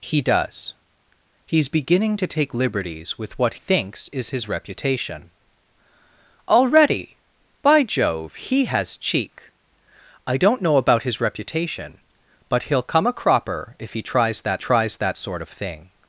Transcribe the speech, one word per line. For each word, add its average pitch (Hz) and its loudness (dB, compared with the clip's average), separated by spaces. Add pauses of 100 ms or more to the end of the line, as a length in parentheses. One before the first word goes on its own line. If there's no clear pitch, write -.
"He - 0
does. - 0 (720)
He's 156 0
beginning 190 0
to - -2
take 147 -4
liberties 101 -4
with 110 -8
what 120 0
thinks 113 -4
is 127 -4
his 110 -4
reputation." 95 -4 (1200)
"Already! 247 4 (420)
By 202 6
Jove, 82 -2
he 262 0
has 117 -2
cheek! - -6 (760)
I 131 -2
don't 220 2
know 156 4
about 120 4
his 127 -4
reputation, 110 -4 (500)
but 123 0
he'll 131 0
come 165 0
a 240 0
cropper 117 0
if 110 -12
he 113 -4
tries 113 0
that 98 -4
tries 113 0
that 95 -2
sort 90 -4
of 82 -10
thing." 87 -10 (180)